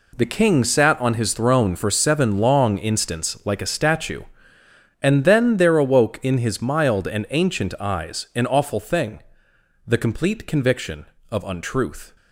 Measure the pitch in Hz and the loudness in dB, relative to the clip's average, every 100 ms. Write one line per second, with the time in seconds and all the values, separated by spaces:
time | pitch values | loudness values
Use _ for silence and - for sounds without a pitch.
0 | _ - 117 - 220 156 113 - 147 147 | _ -4 -4 2 2 4 2 2 2 2
1 | 123 110 107 - 117 131 104 90 107 - | 0 0 -2 0 2 4 2 0 -2 0
2 | 151 151 120 98 117 143 120 98 110 107 | 0 2 2 2 2 4 2 0 -2 -2
3 | - 82 80 - 104 101 92 - 151 160 | -4 -6 -8 -8 -6 -4 -6 -2 -2 -2
4 | - 71 - - - _ _ _ _ _ | -6 -10 -12 -20 -20 _ _ _ _ _
5 | 139 139 139 220 240 214 175 160 135 131 | 2 4 4 4 4 4 4 4 4 4
6 | 110 - 131 131 117 98 120 151 147 101 | 4 0 -2 0 0 -2 -4 0 0 0
7 | 87 104 104 147 185 - 98 - 101 92 | -2 -6 -4 -2 -2 -2 -6 -4 -6 -6
8 | 80 - - 123 117 135 147 - - 170 | -6 -12 -8 -4 0 0 0 -6 -2 -4
9 | 113 110 - _ _ _ _ _ - 117 | -4 -8 -20 _ _ _ _ _ -4 -2
10 | 117 110 180 220 - 151 127 123 - 76 | 0 -2 -2 -4 -4 0 0 -2 -6 -12
11 | - _ _ 107 95 87 - 131 95 - | -14 _ _ -8 -6 -10 -4 -4 -4 -6
12 | - _ _ | -20 _ _